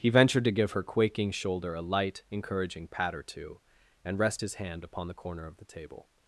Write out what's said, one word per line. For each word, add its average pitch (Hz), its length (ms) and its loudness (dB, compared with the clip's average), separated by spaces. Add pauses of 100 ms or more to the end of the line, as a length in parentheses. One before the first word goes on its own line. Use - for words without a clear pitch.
He 120 80 4
ventured 127 360 8
to 117 60 6
give 104 200 2
her 98 100 -2
quaking 107 480 2
shoulder 90 460 -4
a 85 80 -6
light, 95 480 -2
encouraging 95 560 -4
pat 90 260 -4
or 76 80 -10
two, 78 380 -14 (440)
and 98 140 -4
rest 107 240 2
his 104 140 -6
hand 85 320 -8
upon 87 240 -8
the 85 40 -10
corner 82 320 -10
of 80 120 -14
the - 80 -20
table. - 420 -16 (200)